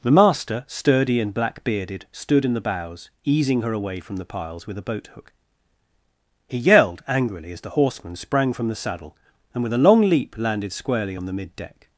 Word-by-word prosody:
The 120 - +1
master, 145 - +5
sturdy 130 -4 +2
and 105 -3 -3
black 115 +1 -3
bearded, 100 -5 -4
stood 140 -1 +1
in 130 -2 0
the 115 - -3
bows, 85 -2 -7
easing 140 -4 +1
her 115 0 -3
away 100 -4 -5
from 95 +2 -10
the 95 - -8
piles 85 0 -10
with 105 -2 -10
a - - -8
boat 110 -2 -7
hook. - - -22 1.1
He 125 - -6
yelled 120 - +6
angrily 115 -11 -2
as 85 - -12
the - - -12
horseman 135 - -1
sprang 125 +10 0
from 120 -1 -4
the 110 - -3
saddle 85 -6 -8 0.4
and 120 - -3
with 115 -1 -3
a - - 0
long 210 - +8
leap 160 -7 +1
landed 105 -4 -3
squarely 110 -7 -3
on 90 -1 -9
the 95 - -7
mid 95 -2 -8
deck. - - -14
115 Hz, 205 wpm, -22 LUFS, 95-130 Hz, 1.1 s, long